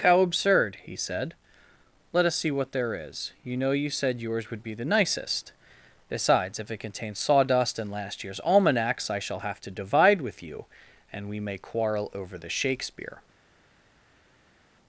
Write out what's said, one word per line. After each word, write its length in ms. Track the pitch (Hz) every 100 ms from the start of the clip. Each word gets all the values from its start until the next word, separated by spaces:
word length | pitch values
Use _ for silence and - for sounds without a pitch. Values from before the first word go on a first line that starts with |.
"How 200 | 185 180
absurd!" 560 | 185 - 202 185 107 -
he 140 | -
said. 400 | 104 - 92 143 - _ - - _ _ _ _
"Let 140 | 175
us 100 | 170
see 140 | - 160
what 220 | 139 131
there 240 | 135 120
is. 380 | 95 76 - - -
You 120 | 123
know 140 | 127 135
you 220 | 143 147
said 280 | - 135 120
yours 300 | 113 113 107
would 140 | 110
be 100 | 113
the 120 | 110
nicest; 680 | 131 214 185 - - - - _ _ - - _ _
besides, 480 | 123 - 127 95 104
if 140 | 107
it 80 | 110
contains 400 | 110 - 110 104
sawdust 580 | - 139 131 127 120 -
and 140 | 104
last 320 | 104 98 -
year's 160 | 95 98
almanacs, 720 | 160 196 185 127 113 127 -
I 80 | 101
shall 220 | - 92
have 200 | 104 98
to 100 | 98
divide 480 | 92 98 143 185 196
with 220 | 123 -
you, 240 | 80 71 - - - - _
and 140 | 101 101
we 120 | 104
may 200 | 104 98
quarrel 500 | - 117 110 104 104
over 240 | 101 92 92
the 100 | 80
Shakespeare." 720 | - 131 131 - - - - _ _ _ _ _ _ _ _ _ _ _ _ _ _ _ _